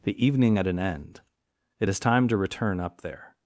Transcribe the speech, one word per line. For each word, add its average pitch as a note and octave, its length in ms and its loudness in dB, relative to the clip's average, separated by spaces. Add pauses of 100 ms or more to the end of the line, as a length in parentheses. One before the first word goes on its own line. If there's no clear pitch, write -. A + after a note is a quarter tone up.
The A2 220 -2
evening B2 340 4
at F#2+ 100 0
an F2+ 120 -2
end, F2 400 -6 (600)
it G2 100 0
is G2 120 -2
time A#2+ 280 2
to A2 100 2
return F#2+ 420 -2
up F2 220 -8
there. - 340 -16 (120)